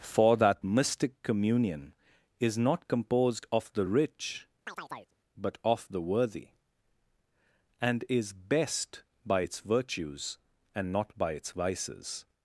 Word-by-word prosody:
For 110 +1 +6
that 100 -3 +5
mystic 135 +6 +1
communion 105 - +1 0.5
is 115 -2 +1
not 140 +9 +2
composed 125 -1 +1
of 110 -1 0
the 100 -3 +1
rich, 125 +11 -1 0.9
but - - -5
of 115 0 +2
the 95 -2 -5
worthy; 105 +6 -1 1.3
and 120 -1 +1
is 115 -5 0
"best" 95 0 -1 0.2
by 95 -2 +2
its 90 - -4
virtues, 95 - -2 0.4
and 95 -1 -4
not 105 +1 -2
by - - -1
its - - -8
vices. 90 0 -4
110 Hz, 120 wpm, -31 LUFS, 95-120 Hz, 1.3 s, For